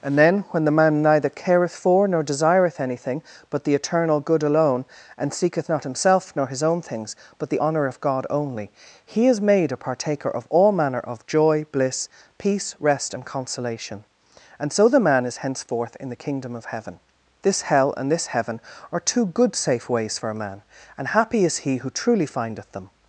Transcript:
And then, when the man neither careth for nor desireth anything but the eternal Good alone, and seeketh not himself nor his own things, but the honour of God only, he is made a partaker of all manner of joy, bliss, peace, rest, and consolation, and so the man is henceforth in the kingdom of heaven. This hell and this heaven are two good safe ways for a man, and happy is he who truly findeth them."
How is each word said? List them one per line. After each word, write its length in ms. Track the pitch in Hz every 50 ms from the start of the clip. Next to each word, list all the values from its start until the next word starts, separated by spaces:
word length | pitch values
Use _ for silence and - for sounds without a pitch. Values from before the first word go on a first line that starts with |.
| -
And 140 | 139 143
then, 280 | 147 151 165 190 208 190 -
when 160 | - 170 156
the 60 | 151
man 320 | 151 156 156 160 151 151 151
neither 260 | 151 156 151 139 139
careth 440 | _ - - 185 180 180 175 170 -
for 340 | - - 185 180 190 202
nor 160 | 196 180 160 151
desireth 560 | 143 143 139 156 156 180 190 180 170 - -
anything 420 | 139 127 123 123 - 131 123 160 _ - - - - _
but 140 | - 143 _
the 100 | 151 143
eternal 440 | 143 - - 175 170 170 160 151 147
Good 220 | 143 - 165 160
alone, 440 | 151 147 147 156 160 147 127 127 135 _ - - - - -
and 160 | - 139 143
seeketh 380 | - - 185 175 - 170 147
not 160 | - 165 143 -
himself 500 | 139 123 - - 190 190 185 - - -
nor 120 | 156 135
his 160 | 123 135 127 151
own 160 | 160 165 175
things, 360 | 160 - 135 113 110 - - _ - - _
but 120 | _ 147 -
the 100 | 151
honour 300 | - - 156 160 156 143
of 120 | 131 131 -
God 260 | - 147 135 131 127 -
only, 420 | 127 147 147 139 123 110 104 - _ _ - - - _ _
he 220 | - - 214 233
is 160 | 262 247 202
made 300 | 208 202 202 196 170 135
a 60 | 131
partaker 520 | - - 135 123 - - 156 151 143 - 127
of 160 | - - - _
all 220 | 139 170 196 214
manner 280 | 202 175 151 135 127 120
of 260 | - - 120 117 _
joy, 400 | - - 156 156 156 156 156 151 _
bliss, 380 | - 139 131 131 127 - - - _ - - _ _
peace, 380 | _ - 202 202 196 - - - _
rest, 340 | 147 147 143 131 - - -
and 120 | 131 123
consolation, 760 | - - 139 127 - - - 120 120 113 113 - - 107 98 107 _ _ _ _ _ _ - - - - _
and 120 | 143 147
so 160 | - - 202
the 120 | 233 254 277
man 260 | 208 160 139 127 123
is 120 | 123 -
henceforth 580 | - - 135 131 - - _ 127 117 117 117 - -
in 100 | 139 131
the 120 | 120 _
kingdom 320 | - 151 143 135 127 120 120
of 120 | 117 -
heaven. 340 | - - 113 110 92 90 - _ _ _ _ _ _ _ _
This 200 | - 196 196 -
hell 320 | - - 160 139 135 143 -
and 140 | - 131 139
this 160 | 160 170 -
heaven 320 | - - 120 113 - 113 113 _ - - - - -
are 80 | - 175
two 260 | _ - - 247 233
good 300 | 185 - - 247 226 -
safe 340 | - - 160 131 113 - -
ways 300 | 123 117 110 107 -
for 120 | - - 113
a 60 | 107
man, 280 | 110 107 101 98 101 _ _ _ - - - -
and 120 | - 139 127
happy 360 | - 214 226 226 - 220 185
is 140 | 160 - -
he 180 | - 143 131
who 120 | 123 127 131
truly 360 | _ - - 240 240 208 156
findeth 480 | 135 - 131 113 113 110 110 120 _ -
them." 160 | 98 92 - _ _ _